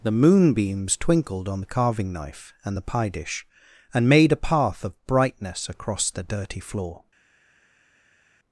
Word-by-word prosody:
The 110 - -1
moonbeams 110 - +4
twinkled 130 - -1
on 95 -1 -5
the 95 - -7
carving 110 -5 -2
knife 80 -5 -13
and 100 -1 -6
the 95 - -6
pie 115 +3 -3
dish, 90 -3 -8 0.5
and 120 0 +3
made 155 +2 +8
a - - -4
path 135 - 0
of 105 -4 -7
brightness 130 -8 -1
across - - -3
the 90 - -9
dirty 100 +1 -8
floor. 90 -2 -9
105 Hz, 150 wpm, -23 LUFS, 95-130 Hz, 0.5 s, made